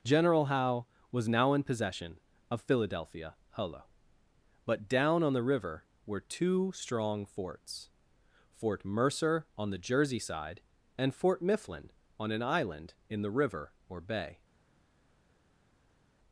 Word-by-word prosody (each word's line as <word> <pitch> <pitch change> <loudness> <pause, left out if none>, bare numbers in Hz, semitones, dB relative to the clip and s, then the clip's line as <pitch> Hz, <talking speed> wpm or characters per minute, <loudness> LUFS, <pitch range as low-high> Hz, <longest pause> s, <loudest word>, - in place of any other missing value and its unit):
General 155 +4 +6
Howe 125 -3 +1 0.2
was 120 -2 0
now 125 +4 +6
in 145 0 +3
possession 95 - -3 0.3
of - - -3
Philadelphia; - - -1 0.2
hullo - - -5 0.8
but 105 - -1
down 155 +7 +5
on 145 -3 +4
the 120 -2 +2
river 120 - -1 0.2
were 100 -2 -5
two 185 +2 +1
strong 105 -8 -2
forts. 100 -3 -9 0.6
Fort 105 -4 -3
Mercer 140 +9 +2
on 105 -1 -3
the 95 - -4
Jersey 125 +6 +2
side, - - -6 0.4
and 130 0 +1
Fort 180 +3 +2
Mifflin 170 - -1 0.3
on 110 0 -3
an 110 +2 -1
island 105 - -1 0.2
in 105 -1 -3
the 105 - -2
river 145 +3 0 0.2
or - - -10
bay. - - -5
125 Hz, 130 wpm, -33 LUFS, 105-150 Hz, 0.8 s, General